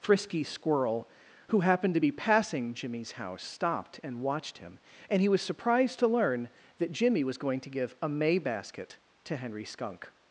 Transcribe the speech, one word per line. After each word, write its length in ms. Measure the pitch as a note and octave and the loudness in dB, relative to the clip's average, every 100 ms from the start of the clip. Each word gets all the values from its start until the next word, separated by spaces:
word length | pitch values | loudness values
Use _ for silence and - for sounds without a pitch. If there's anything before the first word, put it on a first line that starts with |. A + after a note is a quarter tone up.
Frisky 420 | - G3 - E3+ | 4 2 4 -4
Squirrel, 640 | C#3+ - D#3+ C#3+ B2 A2+ - - - - - | -4 -4 0 2 2 -2 -6 -20 -20 -20 0
who 100 | G#3+ | 2
happened 340 | F3 F#3 G3 | 4 4 2
to 80 | E3+ | 2
be 120 | D3 | 2
passing 640 | C#3+ A3+ A3 G#3+ D3 A#2+ | 0 4 4 4 -4 -4
Jimmy's 400 | A#2 B2 A#2 A2+ | -6 -6 -6 -8
house, 300 | - G2 F#2 | -8 -8 -8
stopped 560 | - - F3 C#3 - - | -12 -4 -2 -2 -6 -12
and 180 | C#3 A#2+ | -10 -4
watched 380 | C3+ C#3+ - - | -4 -4 -8 -14
him. 200 | F2 F#2 - - - | -16 -18 -20 -20 -2
And 140 | F#3+ | 2
he 60 | G3+ | 4
was 120 | G3 | 4
surprised 580 | - E3+ A#3 A#3+ C4 - | 0 -4 0 2 2 2
to 60 | A#3 | 2
learn 420 | A#3+ F3 B2 A#2+ - - _ | 4 2 0 -4 -12 -20 _
that 140 | E3+ | -4
Jimmy 320 | D#3 A#3+ G#3 | 2 2 4
was 140 | C3 B2+ | 0 -2
going 220 | C#3 C3 | -2 -2
to 100 | C#3 | -4
give 260 | C3+ B2 - | -4 -4 -2
a 60 | D#3 | -4
May 300 | D3 D3+ F3+ | 2 2 2
basket 600 | C#3+ G#2+ F#2+ - F2+ - _ _ | 0 -4 -6 -12 -12 -14 _ _
to 120 | - C#3+ | -8 -6
Henry 280 | B2 G#2+ | -6 -8
Skunk. 460 | A2 - A2+ F2+ - _ _ | -10 -8 -8 -8 -16 _ _